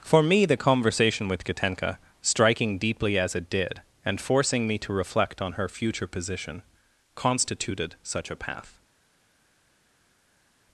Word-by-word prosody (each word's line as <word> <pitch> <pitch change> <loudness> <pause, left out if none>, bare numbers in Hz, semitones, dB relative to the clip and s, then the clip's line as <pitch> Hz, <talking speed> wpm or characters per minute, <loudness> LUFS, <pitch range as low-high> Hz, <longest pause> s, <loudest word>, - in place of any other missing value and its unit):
For 160 0 +6
me 195 +6 +6
the - - +3
conversation 115 -5 +3
with 90 -1 -4
Katenka, 95 -2 -2 0.2
striking 110 -2 +4
deeply 110 0 0
as 90 -1 0
it 90 -1 -5
did, 95 -2 -2 0.2
and 95 - -2
forcing 130 -3 +2
me 110 -1 0
to 105 - -7
reflect 95 -3 -1
on - - -4
her - - -4
future 110 -4 -4
position, 90 +1 -7 0.5
constituted 125 -1 -1
such - - -6
a - - -7
path. - - -10
110 Hz, 135 wpm, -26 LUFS, 95-125 Hz, 0.5 s, For